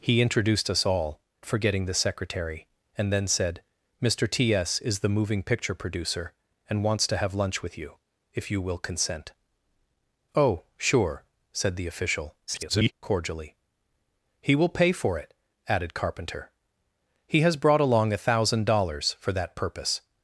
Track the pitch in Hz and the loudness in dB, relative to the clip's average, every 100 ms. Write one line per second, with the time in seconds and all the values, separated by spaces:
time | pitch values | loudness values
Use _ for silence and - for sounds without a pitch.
0 | - 117 120 123 107 107 - 92 98 95 | 4 4 4 2 2 2 2 0 0 0
1 | 78 76 _ _ - 117 104 98 92 92 | -2 -8 _ _ -6 0 0 0 -2 0
2 | 101 - 90 92 82 82 _ _ _ - | -2 -4 -8 -6 -6 -8 _ _ _ -4
3 | 101 101 98 - 90 85 _ _ _ _ | 0 0 0 0 0 -4 _ _ _ _
4 | 123 - 113 - 117 101 87 - 127 98 | -2 0 -2 2 2 2 0 -2 -2 -2
5 | 104 104 104 104 - 120 - 92 92 90 | 0 0 0 -2 -2 -2 -2 -6 -6 -6
6 | 85 87 85 _ _ _ _ 104 104 107 | -4 -6 -8 _ _ _ _ -2 0 0
7 | - 98 101 98 98 - 87 - 76 - | 0 -2 -2 -2 -2 -2 -8 -10 -12 -14
8 | _ _ _ - - 101 92 87 - 90 | _ _ _ -10 -4 -4 -2 -6 -6 -4
9 | - 80 - _ _ _ _ _ _ _ | -4 -4 -10 _ _ _ _ _ _ _
10 | _ _ _ - 139 87 _ _ - 131 | _ _ _ 2 2 2 _ _ 2 2
11 | 87 69 _ _ _ - 104 90 87 - | 2 -2 _ _ _ -4 -4 -2 -6 -4
12 | 87 - 76 _ - - - 107 110 _ | -4 -4 -6 _ -12 -8 -2 0 0 _
13 | - 95 82 80 80 _ _ _ _ _ | -4 -2 -2 -8 -12 _ _ _ _ _
14 | _ _ _ _ - 143 170 - 175 180 | _ _ _ _ 2 4 2 4 2 2
15 | 104 82 - _ _ _ - 101 85 - | -2 -2 -8 _ _ _ -2 -2 0 -4
16 | 90 - 87 - - _ _ _ _ _ | -4 -4 -10 -10 -14 _ _ _ _ _
17 | _ _ _ 160 165 151 151 147 143 113 | _ _ _ 4 4 4 4 6 6 4
18 | 110 101 - 113 110 113 107 107 90 73 | 4 0 2 2 2 2 2 2 2 -2
19 | - - - 95 85 - 92 - - - | -4 -4 -4 -4 -4 -4 -6 -4 -6 -6
20 | _ _ | _ _